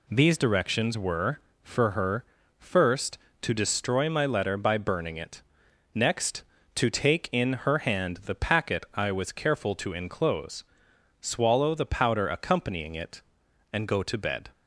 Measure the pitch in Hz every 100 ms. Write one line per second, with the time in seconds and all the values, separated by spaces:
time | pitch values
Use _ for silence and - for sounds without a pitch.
0 | _ 107 156 160 120 98 - - 113 110
1 | 92 85 101 147 _ _ - - 113 107
2 | 95 110 - _ _ _ - 185 139 131
3 | - - _ _ - 110 101 - - 127
4 | 156 156 143 110 95 101 107 107 101 90
5 | 82 80 82 - _ _ _ _ _ 107
6 | 131 - - - - _ _ - 120 -
7 | 143 160 - 123 127 127 - 151 131 98
8 | 92 90 - - - 165 - 87 - -
9 | 101 95 90 - 156 147 104 98 104 85
10 | 90 - 160 90 - - - _ _ _
11 | _ _ - - 117 123 147 160 151 -
12 | 120 107 98 80 - 180 - 87 78 80
13 | 85 - _ _ _ _ _ 107 107 101
14 | 92 113 87 62 - _